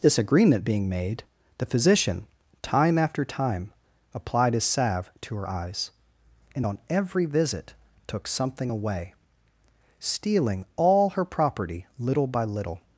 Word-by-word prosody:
This 150 -2 +7
agreement 145 - +5
being 105 -4 0
made, 90 +4 -4 0.4
the - - -2
Physician, 120 - +4 0.4
time 160 +5 +3
after 160 -2 +1
time, 120 -7 -4 0.4
applied 120 0 +1
his 115 - +1
salve 105 -9 +1
to 110 - -9
her 100 -2 -7
eyes, 90 0 -5 0.6
and 125 - -2
on 100 -1 -4
every 185 0 0
visit 155 -2 -1 0.3
took - - -8
something 130 -1 -2
away, 105 -6 -5 0.9
stealing 120 - +1
all 195 +3 +5
her 185 -1 -1
property 100 - -2
little 135 +3 0
by 120 -3 -1
little. 100 -5 -6
120 Hz, 135 wpm, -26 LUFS, 100-155 Hz, 0.9 s, This